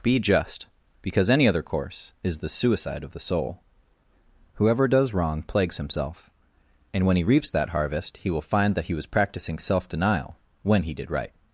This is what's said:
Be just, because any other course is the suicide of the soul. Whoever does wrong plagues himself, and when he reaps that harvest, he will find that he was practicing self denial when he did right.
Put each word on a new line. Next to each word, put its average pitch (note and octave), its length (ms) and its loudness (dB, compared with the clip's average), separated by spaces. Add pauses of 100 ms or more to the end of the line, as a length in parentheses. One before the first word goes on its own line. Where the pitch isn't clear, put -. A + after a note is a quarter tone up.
Be B2 160 4
just, F#2+ 480 0 (340)
because F#2+ 280 2
any C3+ 180 4
other E2+ 140 2
course - 520 -8 (100)
is E2 160 -2
the D#2 100 -6
suicide D2 540 -2
of C#2+ 100 -14
the - 80 -12
soul. E2+ 400 -4 (920)
Whoever A#2 340 2
does C3 260 2
wrong D#2 280 0
plagues F#2+ 360 0
himself, D2 520 -6 (640)
and F#2 120 2
when F#2 100 6
he F2 80 4
reaps C3+ 280 2
that D2+ 180 0
harvest, D2+ 480 -4
he - 120 -4
will D#2 120 0
find G2+ 340 0
that F#2 100 -2
he F2+ 80 -4
was D2 120 -4
practicing F#2 540 -4
self - 280 -2
denial F2+ 500 -2 (260)
when G2 200 2
he D#2 100 -6
did C2+ 160 -10
right. C#2 220 -4 (220)